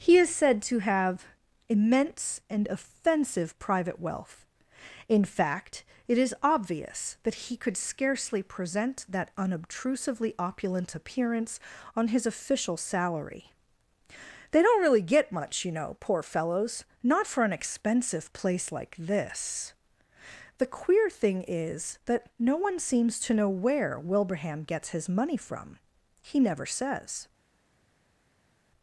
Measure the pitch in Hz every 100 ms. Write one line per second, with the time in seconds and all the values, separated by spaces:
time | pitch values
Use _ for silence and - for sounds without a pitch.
0 | - 359 339 - 285 214 - 240 202 190
1 | 185 185 - _ _ _ _ 214 220 254
2 | 294 - - - _ 214 208 180 - _
3 | 330 311 269 - 165 - - 185 175 -
4 | 165 - - - _ _ _ - - -
5 | - 214 196 - 156 147 - - _ -
6 | - 240 254 - 285 311 185 156 - -
7 | - - 226 - - 240 240 185 - -
8 | 269 269 - 208 - - 175 196 240 262
9 | - 185 - - 185 175 170 - 254 262
10 | - 233 226 - 180 - 196 185 180 160
11 | - - 240 226 226 - - - - -
12 | 226 233 226 - - 269 - 165 - 190
13 | 175 160 147 - - _ _ _ _ _
14 | _ - - - - 302 381 453 339 226
15 | 170 285 - 175 143 - 185 160 151 -
16 | - 180 - 165 165 180 233 - - _
17 | 240 330 415 - 220 170 - - 214 240
18 | 240 165 - - 190 180 - 143 - -
19 | 165 202 131 - - - - _ _ _
20 | _ _ - - - _ 254 - - 392
21 | 415 - 208 185 - 170 160 160 - -
22 | - 240 - - 240 302 403 359 - 247
23 | 233 - - 220 208 190 220 285 165 123
24 | 160 202 190 175 160 151 151 160 - 170
25 | 175 185 285 285 - - - - _ _
26 | _ _ - 285 226 151 131 - 262 233
27 | - - - _ _ _ _ _ _ _
28 | _ _ _ _ _ _ _ _